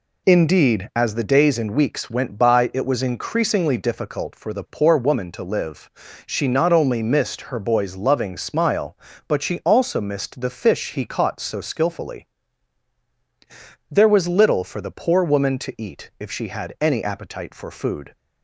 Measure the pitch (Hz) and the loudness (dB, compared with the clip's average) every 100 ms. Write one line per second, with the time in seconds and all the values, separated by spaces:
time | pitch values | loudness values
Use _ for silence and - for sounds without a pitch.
0 | _ _ - 180 160 185 135 107 95 117 | _ _ 4 6 6 4 4 2 -2 0
1 | 120 107 101 139 151 117 110 117 143 - | 0 0 4 4 4 2 -2 0 0 -2
2 | - 113 131 104 120 123 123 131 131 123 | -6 -4 -4 2 4 4 2 -2 -2 -2
3 | 127 120 - 233 226 202 165 120 117 113 | -2 -4 -4 -2 0 0 0 0 -2 -4
4 | - 98 80 _ 110 98 - - 151 156 | -8 -6 -8 _ -8 -8 -10 0 2 4
5 | 123 135 90 90 92 104 80 76 - _ | 2 -2 -4 -8 -6 -4 -4 -8 -20 _
6 | - - - - 139 127 170 170 139 120 | -20 -20 -10 -4 0 2 2 2 2 0
7 | 110 143 117 - - 123 104 113 98 95 | 0 0 0 -8 -10 -6 0 0 -2 -2
8 | 113 139 101 87 - 151 165 92 76 _ | 0 0 -2 -6 -6 -2 0 -2 -6 _
9 | - - _ 143 - 175 - 226 247 117 | -20 -20 _ -2 -2 -4 2 2 2 -4
10 | 101 101 - - 123 - - 156 - - | -4 -6 -10 -8 -8 0 2 2 -4 -6
11 | 123 - 139 - - 104 - - 165 - | -6 -2 -2 -2 -8 -8 -8 -2 -2 -2
12 | 69 58 _ _ _ _ _ _ _ _ | -10 -12 _ _ _ _ _ _ _ _
13 | _ _ _ _ _ - - - _ 147 | _ _ _ _ _ -20 -20 -20 _ 4
14 | 214 208 170 180 208 104 90 107 90 - | 6 4 2 4 4 4 0 -6 -8 -6
15 | - 180 170 143 139 131 - - 104 - | 0 2 4 2 2 -2 -6 -8 -10 -10
16 | - _ 104 - 104 107 90 - 156 120 | -20 _ -12 -8 -8 -6 -10 -2 -2 0
17 | - 98 95 - 87 - 90 - 127 82 | -4 -8 -10 -10 -12 -12 -14 -6 -4 -4
18 | 71 _ _ _ | -10 _ _ _